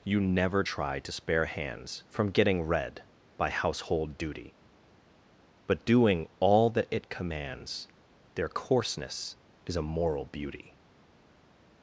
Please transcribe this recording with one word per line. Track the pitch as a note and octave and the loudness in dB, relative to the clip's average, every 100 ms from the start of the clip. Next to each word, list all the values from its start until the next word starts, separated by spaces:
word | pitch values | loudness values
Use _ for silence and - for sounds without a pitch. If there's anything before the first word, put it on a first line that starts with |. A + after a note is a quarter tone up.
You | G2+ G2+ | 2 2
never | F#2+ F#2 F#2 G2 | 4 4 2 2
try | F#2+ - C#2+ C#2 | 0 -2 -4 -4
to | - | -8
spare | - - D#2+ D#2+ | -10 0 0 0
hands | - C#2+ - - - - | -4 -8 -10 -12 -14 -10
From | - G#2 | -2 2
getting | G2+ G2+ F2+ | 4 4 2
red | D#2+ E2 B1 - - _ _ - | 0 0 -2 -10 -20 _ _ -4
by | E2 | -2
household | - F2+ D#2 - E2 D#2 C#2 | 0 -2 -2 -2 -2 -2 -4
duty, | E3+ - - _ - _ _ _ _ _ _ _ _ _ - | -8 -8 -14 _ -20 _ _ _ _ _ _ _ _ _ -2
But | F#2 | -2
doing | - A#2+ A2+ F2 D#2 _ | 4 6 6 4 -2 _
all | F#2+ G#2 A#2 | 6 6 6
that | A#2 - | 2 -2
it | A2 - | -4 -6
commands, | - F2+ D2+ C#2+ B1+ - - - _ _ _ _ | -6 -4 -4 -6 -10 -12 -12 -14 _ _ _ _
Their | - D#2+ | -6 -4
coarseness | - - B2+ A2 - C2 - - - _ _ - | -6 2 2 2 -6 -8 -10 -10 -14 _ _ -6
is | E2+ | -4
a | |
moral | D#2 D#2+ E2+ D2 C2+ | -2 0 0 0 -6
beauty. | C#2+ C#2+ - - _ _ _ _ _ _ _ _ _ _ _ | -8 -8 -10 -18 _ _ _ _ _ _ _ _ _ _ _